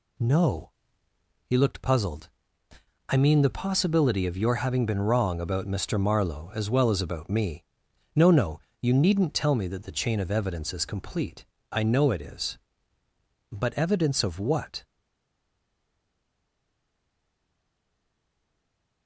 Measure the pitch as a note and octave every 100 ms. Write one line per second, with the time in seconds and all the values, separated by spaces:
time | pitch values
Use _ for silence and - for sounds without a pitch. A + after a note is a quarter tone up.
0 | _ _ A#2 D3+ E3 E2 - _ _ _
1 | _ _ _ _ _ B2 C3+ - - B2+
2 | F#2+ D2+ - _ _ _ _ - _ _
3 | - C3+ C#3+ D3+ C#3 - G3 F#3+ E3+ D#3+
4 | C#3 G2 F2+ F#2 A2 A#2+ B2+ B2+ A2 G2+
5 | G#2 B2 G2+ E2+ E2+ F#2+ F#2 G2 - G#2
6 | G2 G#2+ F#2 D2+ E2 G#2+ G#2+ C3 A#2+ F#2+
7 | F2 E2 - G#2+ G2+ D2+ _ _ _ _
8 | _ D3 F3 E3 E2+ D#2+ _ _ A#2+ C3
9 | E3+ G3 E3+ - D3 B2+ F2+ F#2+ G2 D#2+
10 | A#2 A2 F2+ G#2+ F#2+ E2+ D#2+ F2 - G2+
11 | - F3 A2 - - _ _ A2+ A2 B2
12 | D3 F2+ C#2+ - - - _ _ _ _
13 | _ _ _ _ _ G2+ A#2+ - E3+ G3
14 | D#3 C3+ F#2+ E2+ G#2+ D3+ - - _ _
15 | _ _ _ _ _ _ _ _ _ _
16 | _ _ _ _ _ _ _ _ _ _
17 | _ _ _ _ _ _ _ _ _ _
18 | _ _ _ _ _ _ _ _ _ _